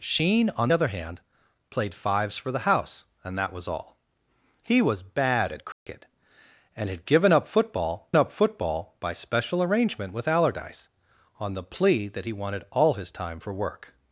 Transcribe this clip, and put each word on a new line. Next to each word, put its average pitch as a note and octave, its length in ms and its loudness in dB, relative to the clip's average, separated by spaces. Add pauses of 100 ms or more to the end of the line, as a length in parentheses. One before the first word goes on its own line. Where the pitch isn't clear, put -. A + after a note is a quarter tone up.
Sheen, G#3+ 560 2
on A#2 140 2
other D#3+ 160 2
hand, E2+ 340 -8 (480)
played G#2+ 240 -2
fives G#2 420 0
for - 160 -6
the B2 140 -4
house, - 380 0 (180)
and F#2 160 -6
that G2 140 -2
was F2+ 160 -8
all. - 280 -6 (680)
He B3 200 2
was A2 200 2
bad A#2+ 500 0
at D#2 120 -14
cricket, - 420 -16 (680)
and G#2+ 140 -4
had F#2 160 -8
given E3+ 260 6
up D3+ 140 6
football F2+ 680 -2
up D3 140 4
football F#2 680 -2
by F2 140 -4
special A#2+ 500 -2
arrangement F3+ 520 -2
with A#2+ 140 -4
Allardyce, B2+ 600 -2 (500)
on G2+ 160 -4
the F#2 80 -6
plea B2+ 460 0
that G2+ 160 -8
he A2+ 80 -6
wanted G2+ 400 -6
all C#3+ 220 4
his G2 180 -8
time E2 280 -8
for G2+ 140 -10
work. - 460 -6 (140)